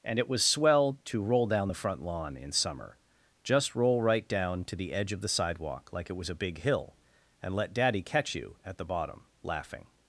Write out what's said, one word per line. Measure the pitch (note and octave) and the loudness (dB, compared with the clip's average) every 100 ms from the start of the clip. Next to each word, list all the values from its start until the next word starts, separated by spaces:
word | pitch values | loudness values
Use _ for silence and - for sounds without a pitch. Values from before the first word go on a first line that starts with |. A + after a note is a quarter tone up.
And | - A2+ | 0 0
it | B2 | 0
was | B2 | 2
swell | - - D#3 D3 C#3 C3+ | 2 6 6 8 4 0
to | - A2+ | -4 -2
roll | G2+ B2 A2+ | 2 2 4
down | G#2 G2 | 2 2
the | |
front | F2+ G#2 D#2+ | -2 -4 -4
lawn | E2 E2+ D2+ C2+ | -4 -4 -6 -8
in | C#2 | -4
summer, | - F2 C2+ - - _ _ _ _ | -2 -2 -4 -14 -18 _ _ _ _
just | - C3+ C#3 A#2 | 2 2 2 2
roll | B2 B2 | 4 4
right | A2+ A2+ - | 4 2 2
down | G2+ F2+ F2+ F#2 | 0 0 -2 -4
to | F#2 | -6
the | F2+ | -4
edge | F2+ G2 | -4 -4
of | G2+ | -4
the | - | -2
sidewalk | - E2+ E2 D#2 C2+ - | 0 -2 -2 -6 -8 -8
like | F2+ E2+ | -10 -6
it | F#2 | -8
was | F2 | -6
a | E2 | -4
big | F#2+ D#2+ | -4 -2
hill | A#2+ A2+ - _ _ _ _ _ | 0 0 -4 _ _ _ _ _
and | F#2 F#2+ | -4 -2
let | G2+ | -2
Daddy | A2 B2+ G#2 | 2 2 0
catch | - D3+ - D2+ | 0 -2 -2 -8
you | G1+ - | -10 -14
at | - F#2 | -14 -10
the | F2 | -4
bottom, | F2+ D2 - - _ | -4 -4 -8 -20 _
laughing. | F2 D#2 - - - _ | -6 -6 -6 -14 -16 _